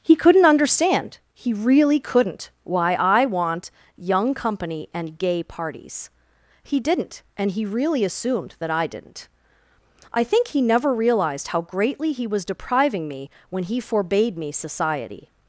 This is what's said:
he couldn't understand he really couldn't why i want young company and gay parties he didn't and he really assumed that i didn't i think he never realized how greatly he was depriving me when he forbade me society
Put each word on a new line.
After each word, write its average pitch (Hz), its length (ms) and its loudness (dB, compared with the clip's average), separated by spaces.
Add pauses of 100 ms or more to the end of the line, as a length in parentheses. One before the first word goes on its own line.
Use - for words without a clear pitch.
he 320 140 6
couldn't 349 300 6
understand 302 720 2 (140)
he - 200 -4
really 269 460 4
couldn't 220 500 0 (140)
why 175 300 0
i 196 320 4
want 175 460 -2 (240)
young 190 380 0
company 180 600 -6
and 160 240 -8
gay 175 260 -2
parties - 680 -10 (540)
he 285 160 -2
didn't 285 420 -2 (160)
and 202 140 -2
he 214 140 -4
really 247 380 -2
assumed 190 560 -4
that 160 120 -4
i 160 160 0
didn't - 400 -14 (880)
i 233 100 0
think 453 260 2
he 285 120 0
never 240 320 2
realized 220 540 0
how 170 140 -2
greatly 220 500 -2
he 247 160 -6
was 202 180 -4
depriving 220 640 -2
me 139 220 -10 (200)
when 185 140 -4
he 226 160 -4
forbade 202 560 0
me 151 160 -6
society 147 760 -6 (180)